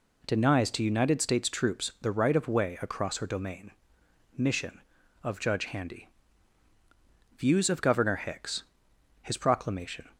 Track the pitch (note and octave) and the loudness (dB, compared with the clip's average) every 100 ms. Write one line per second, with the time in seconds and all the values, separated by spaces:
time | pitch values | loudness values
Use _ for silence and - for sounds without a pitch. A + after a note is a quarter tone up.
0 | _ _ - A2 B2+ C#3 A2 - A2 G#2+ | _ _ -2 2 4 4 2 0 0 2
1 | C3 D3+ - B2 - - A#2 F2+ - - | 2 0 0 0 0 0 -2 0 -8 -4
2 | A2+ G#2 A#2 D3+ - A2+ F#2+ F2+ G2+ - | -4 2 2 2 2 0 0 -4 -8 -4
3 | G2 - G2+ G2 F#2+ F2+ G2+ _ _ _ | -4 -4 -4 -4 -6 -10 -16 _ _ _
4 | _ _ _ - C3 - A#2+ - _ _ | _ _ _ -2 0 0 -6 -12 _ _
5 | _ _ B2 G#2 A#2 G2+ - G2+ F2+ - | _ _ -6 -2 0 0 -2 -6 -8 -12
6 | - _ _ _ _ _ _ _ _ _ | -18 _ _ _ _ _ _ _ _ _
7 | _ _ _ _ B2 F#3 F#3+ F3 C3+ A#2+ | _ _ _ _ 4 4 2 2 4 4
8 | G#2+ F#2+ - - - - - _ _ _ | 2 0 -4 -8 -8 -8 -10 _ _ _
9 | _ _ - - C3+ B2 - F#2+ F2 - | _ _ -10 0 2 2 0 -6 -8 -12
10 | - | -14